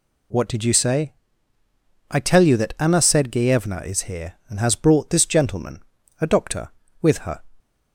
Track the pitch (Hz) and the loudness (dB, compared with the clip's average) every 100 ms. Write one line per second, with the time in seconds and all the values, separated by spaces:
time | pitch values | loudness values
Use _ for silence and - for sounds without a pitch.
0 | _ _ _ 117 117 117 117 117 123 135 | _ _ _ -4 -2 -2 0 0 0 -2
1 | 151 _ _ _ _ _ _ _ _ _ | -4 _ _ _ _ _ _ _ _ _
2 | _ 143 - 180 175 117 110 - 156 175 | _ -4 4 4 6 2 -2 -2 0 2
3 | - 151 131 120 120 127 104 87 - 98 | 2 2 0 -2 0 0 -2 -10 -8 -8
4 | - 87 82 - _ 101 120 - 156 156 | -8 -10 -12 -16 _ -4 -2 2 4 2
5 | - 170 - 165 135 98 67 - _ _ | 2 -2 2 2 0 -6 -12 -16 _ _
6 | _ _ 160 196 - - - _ _ _ | _ _ 0 0 0 -10 -10 _ _ _
7 | 165 - - 76 - - _ _ _ | 0 0 -6 -12 -14 -20 _ _ _